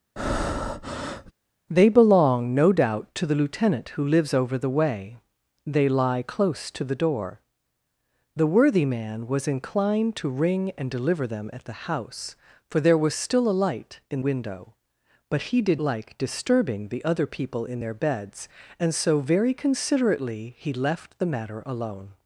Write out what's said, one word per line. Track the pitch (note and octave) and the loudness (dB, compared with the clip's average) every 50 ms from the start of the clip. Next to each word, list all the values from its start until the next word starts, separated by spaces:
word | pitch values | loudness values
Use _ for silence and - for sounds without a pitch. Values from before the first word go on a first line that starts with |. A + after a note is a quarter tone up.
| _ _ _ - - C#3 - - - - - - - - - - - - - - - - - - - - _ _ _ _ _ _ _ _ | _ _ _ -8 -4 -2 -2 -2 -2 -4 -4 -6 -6 -8 -10 -10 -12 -12 -10 -10 -10 -10 -12 -14 -16 -20 _ _ _ _ _ _ _ _
"They | D#3+ F3 G3 A3+ | 6 6 6 8
belong | G#3 B3 A3+ G#3+ G3+ F#3 D#3 C3+ B2 B2 A#2+ B2 B2 | 8 8 8 8 8 8 6 6 4 2 0 0 2
no | C3+ D3+ F#3+ G#3 | 4 4 6 6
doubt | E3+ C3+ A2+ A2 G#2+ - _ _ | 4 2 2 0 -4 -6 _ _
to | - F#3 | -6 -2
the | C#3+ D3+ | 0 0
lieutenant | D3 D3 C#3+ - - A3+ G#3+ E3 A2+ - - | 0 0 -2 -2 0 0 0 0 0 -4 -8
who | - - D3 | -6 -4 0
lives | C#3+ D3+ E3 D#3 C#3+ - | 2 2 2 2 2 0
over | C3 B2+ A#2+ C3+ | 0 0 0 -2
the | B2 B2+ C3+ | -2 -2 0
way. | B2+ D3+ D#3 D3+ A#2 G2+ F#2+ G2+ A#2+ A#2 _ _ _ _ _ _ _ _ _ | 0 2 0 0 -2 -6 -10 -14 -16 -20 _ _ _ _ _ _ _ _ _
They | D#3 C#3+ D3+ C#3+ | -2 2 2 2
lie | C#3 C3 C3+ C3 B2+ B2+ B2+ B2 | 4 4 2 2 2 0 -2 -4
close | - - - G3+ F#3 C3+ - - - | -6 -2 0 0 0 0 -4 -10 -14
to | - - C#3+ | -8 -8 -4
the | B2+ C3+ | -4 -2
door." | C3 E3 D#3+ D3 A2+ G2 F#2 G2+ _ _ _ _ _ _ _ _ _ _ _ _ _ _ _ _ _ _ _ _ | -2 0 0 0 -2 -4 -6 -10 _ _ _ _ _ _ _ _ _ _ _ _ _ _ _ _ _ _ _ _
The | D3+ D#3+ | 0 0
worthy | D3+ E3 A3 C4+ D4 G#3+ F3+ D3 | 4 6 6 6 6 4 4 2
man | C3+ B2 A#2 A2 A2 A2 A2 A#2+ | 2 0 -2 -4 -6 -6 -8 -4
was | A2+ C3+ C#3 - | -2 -2 -2 0
inclined | D#3 C#3 B2+ - - - G#3 G3 G#3 G#3+ G#3+ A3+ A3+ A3 | -2 -4 -4 -6 -4 -2 -2 0 0 0 0 0 -2 -4
to | - - C#3+ | -4 -6 -4
ring | B2+ C3 D#3 F3 F#3 F#3+ F#3+ F#3+ - - | -2 0 0 0 0 0 -4 -6 -6 -6
and | C#3 B2+ | -6 -4
deliver | B2 B2 B2 D3+ F3+ D#3+ C3+ | -4 -2 0 -2 0 -2 -2
them | A2 A2+ G#2+ G#2 G#2+ - | -4 -4 -6 -8 -10 -12
at | B2 _ | -14 _
the | - A2+ - - | -14 -14 -12 -6
house, | - E3 C3 G#2+ - - - - - - _ _ _ - _ _ _ | -6 -6 -6 -6 -10 -14 -14 -14 -14 -16 _ _ _ -20 _ _ _
for | - D#3+ | -2 2
there | C#3 E3 E3+ | 6 6 6
was | D#3 D#3 D#3 - | 6 4 0 0
still | - - - - B3 B3 | -2 -4 0 0 2 2
a | A3+ F#3+ F#3+ | 2 0 0
light | G3 F#3 B2+ G#2+ - _ - - _ _ | 0 0 -2 -6 -10 _ -20 -20 _ _
in | D3+ C3+ B2+ | -6 -2 -2
window; | C#3 C3+ B2+ A2+ A2 F#2+ F#2 F#2+ - _ _ _ _ _ _ _ _ _ _ _ _ | -2 -2 -2 -4 -8 -10 -10 -14 -20 _ _ _ _ _ _ _ _ _ _ _ _
but | - C#3+ - - | -4 -4 -2 0
he | - B3 | 0 2
did | G#3+ F#3+ E3 C#3 | 2 2 0 0
like | D3+ D3 A#2+ A2 G#2+ - - | 0 -2 -2 -4 -6 -12 -6
disturbing | - C3+ A#2+ - - - - B3 B3+ A3+ C#3+ G#2+ G2+ G#2 | -6 -4 -4 -4 -8 0 2 2 4 4 0 -4 -4 -6
the | G#2 A#2+ B2 - | -6 -8 -4 -2
other | D#3 E3+ E3+ D3+ | -2 0 0 -2
people | - - - C#3 - - A#2+ A#2 | -4 -2 -8 -6 -4 -4 -6 -6
in | B2 B2 A#2+ | -4 -6 -6
their | A#2 A2+ A2+ | -6 -6 -6
beds, | A2+ - D#3 C3 G#2+ G2+ G2 _ - - - - - - - - _ | -2 -2 -2 -2 -2 -6 -10 _ -18 -18 -18 -20 -20 -20 -20 -6 _
and | F3 E3 D#3 | -2 -2 -2
so | - - F3 D#3 D3 | 0 0 2 2 2
very | C3+ C3 D#3+ F#3+ A3+ B3+ B3+ | 2 2 2 2 2 0 0
considerately | - - C#4 C4+ - - - D4+ C4+ B3+ A3 F3+ - C3 A#2+ A2+ G#2+ A2 A#2+ - | 0 0 0 0 0 0 0 0 2 2 2 2 0 -2 -6 -6 -8 -10 -12 -16
he | _ - D#3 C3 | _ -6 -6 -4
left | B2+ C3 C#3+ E3+ - - - _ _ | -2 -2 -2 -2 -4 -8 -20 _ _
the | F3+ | -4
matter | F3 D3 A#2 A2 G2+ G#2+ A2 - | -2 -2 -4 -6 -8 -10 -10 -8
alone. | C#3 B2+ A#2 A#2 A2 G2+ F#2+ G2 G2 G2 _ _ | -8 -6 -6 -6 -6 -8 -10 -14 -16 -20 _ _